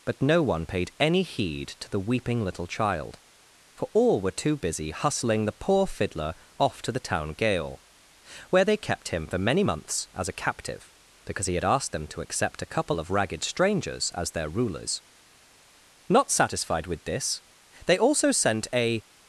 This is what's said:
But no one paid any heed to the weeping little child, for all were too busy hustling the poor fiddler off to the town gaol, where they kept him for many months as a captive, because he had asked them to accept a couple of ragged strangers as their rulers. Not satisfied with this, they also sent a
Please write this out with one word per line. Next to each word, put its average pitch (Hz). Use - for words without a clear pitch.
But -
no 156
one 85
paid 90
any 165
heed 76
to -
the 104
weeping 120
little 90
child, 87
for -
all 208
were 92
too 151
busy 80
hustling 110
the 104
poor 196
fiddler 80
off 135
to -
the 123
town 78
gaol, 82
where 185
they 214
kept -
him 80
for 90
many 120
months -
as 92
a 92
captive, -
because 95
he 90
had 85
asked 120
them 76
to -
accept -
a -
couple 160
of 80
ragged 95
strangers 170
as 87
their 78
rulers. 82
Not 208
satisfied 87
with 85
this, -
they 185
also 285
sent 110
a 117